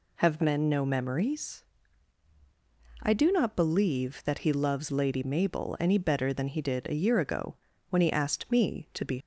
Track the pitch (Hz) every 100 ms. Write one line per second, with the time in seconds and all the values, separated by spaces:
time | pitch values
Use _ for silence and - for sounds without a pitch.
0 | _ - 170 151 156 147 151 143 139 135
1 | 127 135 233 294 - - _ _ _ _
2 | _ _ _ _ - _ _ _ - -
3 | - 214 349 392 233 - 160 170 208 131
4 | 127 - - 143 160 143 143 139 147 139
5 | 139 131 131 147 190 - - - 175 202
6 | 180 139 135 135 139 151 143 127 - 151
7 | 196 233 147 - - - _ _ _ 180
8 | 170 - 143 - - 247 208 69 - -
9 | 139 127